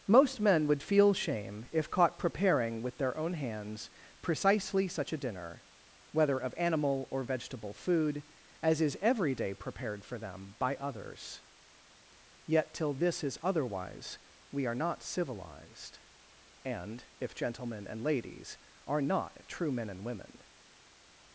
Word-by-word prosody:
Most 260 +4 +8
men 185 -8 +6
would 150 -1 +3
feel 200 +4 +7
shame 105 - -3
if 160 -1 0
caught 175 -2 +5
preparing 140 - +2
with 125 +1 -5
their 130 -3 0
own 160 +3 -2
hands 110 - -6 0.3
precisely 195 +3 +3
such 160 -3 -3
a - - 0
dinner, 90 - -7 0.5
whether 150 -4 +4
of 130 -1 -4
animal 150 -6 +1
or 135 0 -1
vegetable 125 -4 -5
food, 155 -3 +1 0.4
as 160 0 +4
is 150 -3 +2
every 200 - +3
day 100 - -2
prepared 105 +1 -7
for 125 +4 -8
them 95 -2 -11
by 130 +2 +1
others. 140 -7 -8 1.0
Yet 160 0 +2
till 150 -3 -1
this 170 +5 +1
is 140 -3 -2
otherwise 125 - -2 0.3
we 140 -1 -1
are 115 -1 -1
not 170 +7 -2
civilized, 90 - -6 0.7
and, 115 +4 -6
if 125 - -5
gentlemen 120 -4 -4
and 110 +1 -8
ladies, 140 -3 -2 0.3
are 145 +3 +1
not 145 +7 -1
true 165 -5 -2
men 120 -4 -3
and 95 +1 -10
women. 120 -5 -9
140 Hz, 145 wpm, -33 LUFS, 115-165 Hz, 1.0 s, Most